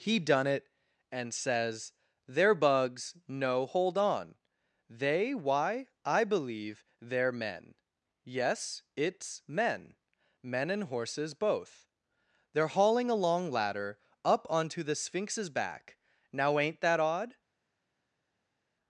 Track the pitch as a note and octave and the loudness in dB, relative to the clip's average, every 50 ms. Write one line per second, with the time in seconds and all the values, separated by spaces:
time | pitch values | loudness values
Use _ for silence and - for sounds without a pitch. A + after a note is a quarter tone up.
0 | - G#3 A3+ A3 D#3 D3 C#3+ C3 C3+ C#3 C#3 C3+ - _ _ _ _ _ _ _ | 0 0 0 0 4 4 4 4 4 2 0 0 -4 _ _ _ _ _ _ _
1 | _ _ C3 B2+ A#2+ A#2+ A2 - - C3+ B2 A#2 A#2 A#2 A2 A2 - - _ _ | _ _ -8 -6 -6 -6 -8 -6 -2 0 0 2 0 -2 -4 -6 -12 -16 _ _
2 | _ _ _ _ _ - B2+ D3 F#3 G#3+ G#3+ D#3 D3+ C#3+ C3+ C3+ C3 B2+ B2 B2+ | _ _ _ _ _ -4 2 4 4 4 6 6 6 6 6 4 2 0 -2 -8
3 | - - - - _ - C3+ C3+ C3+ C3 B2+ B2+ C3 B2+ - F#3 F#3 F#3 E3+ G3 | -12 -14 -14 -16 _ -10 -4 -2 0 0 2 0 0 0 0 0 0 2 2 2
4 | G3+ G3+ D#3 G#2 F2 E2 - _ _ _ _ _ _ _ _ _ _ _ A2+ A#2 | 2 2 0 -2 -4 -10 -18 _ _ _ _ _ _ _ _ _ _ _ -8 -2
5 | C3+ C#3+ D3+ F3 G#3 C4 C#4+ A3+ C#3+ C3+ C3+ C#3+ D3+ F#3 A3 C4 C4+ _ _ _ | 0 0 2 2 0 -2 -4 -2 0 0 2 2 2 0 -2 -4 -8 _ _ _
6 | _ C#3 D#3 G3 A3+ G3+ G#3 F3+ C#3+ B2 A2+ G#2+ G#2 G#2+ G#2+ - _ _ _ _ | _ 2 2 2 4 2 0 0 0 -2 -6 -6 -6 -8 -10 -12 _ _ _ _
7 | A#2+ A#2+ B2+ B2+ B2+ B2+ B2 A#2+ A2+ G#2 F2+ D#2+ D#2 D2+ - _ _ _ _ _ | -10 -4 0 2 2 2 0 -2 -6 -6 -6 -8 -14 -20 -20 _ _ _ _ _
8 | _ _ _ _ _ B2+ B2+ B2+ B2 C#3 G#3+ - - - - - _ _ _ C3+ | _ _ _ _ _ -8 -4 0 0 0 0 -2 -6 -10 -12 -14 _ _ _ -2
9 | D3 F3+ F#3 _ - - - - _ - C#3+ F#3+ A#3 G#3+ C3 F#2 D#2+ - - _ | -2 -2 -2 _ -14 -14 -14 -14 _ -8 -4 -2 0 0 -2 -4 -8 -20 -20 _
10 | _ _ _ _ _ _ _ _ - B2 B2 B2+ C#3 E3 G3 G#3+ G3+ C3 C3 A#2+ | _ _ _ _ _ _ _ _ -10 -6 -4 -2 -2 -2 -2 -4 -4 -4 -4 -4
11 | A#2 A2+ - D3 D3+ D#3+ C#3+ _ G#3+ G#3+ D#3 F#2+ F2 - - - _ _ _ _ | -4 -4 -4 -6 -6 -6 -4 _ 0 0 0 0 -4 -10 -20 -20 _ _ _ _
12 | _ _ _ _ _ _ _ _ _ _ _ D3 D#3+ D3+ - F#3+ G3 G#3+ A3+ B3 | _ _ _ _ _ _ _ _ _ _ _ 0 0 2 2 4 4 4 4 2
13 | B3 A#3+ A#3 G#3+ F3+ E3+ E3+ F3 F3+ E3 B2+ A#2 G#2+ G2+ G2+ G2+ G2+ G2+ G#2 _ | 2 2 0 2 4 2 2 2 0 0 0 0 0 0 -2 -4 -6 -8 -8 _
14 | _ _ _ _ - D#3 G#3 A3+ - - D#3+ E3 D#3+ D#3+ - E3+ D#3+ C#3+ D3+ - | _ _ _ _ 2 2 2 2 0 -2 -2 -2 -2 -2 -6 -6 -4 -4 -4 -4
15 | - - - F3 G#3 G3+ - A3+ G#3 E3 C3 B2+ G#2 F2+ D#2+ - _ - - _ | -4 -6 -4 -6 -4 -4 -6 -6 -6 -4 -4 -4 -4 -4 -8 -12 _ -20 -20 _
16 | _ _ _ _ _ _ - C3+ C#3 D3 D3 D3 D3 D#3 D#3+ _ - E3+ E3+ D#3+ | _ _ _ _ _ _ -2 0 2 2 4 2 2 0 -2 _ 2 2 4 4
17 | D#3 D#3 E3 F3+ A3 A#3+ - _ _ _ _ _ _ _ _ _ _ _ _ _ | 2 2 0 -2 -4 -8 -12 _ _ _ _ _ _ _ _ _ _ _ _ _
18 | _ _ _ _ _ _ _ _ _ _ _ _ _ _ _ _ _ | _ _ _ _ _ _ _ _ _ _ _ _ _ _ _ _ _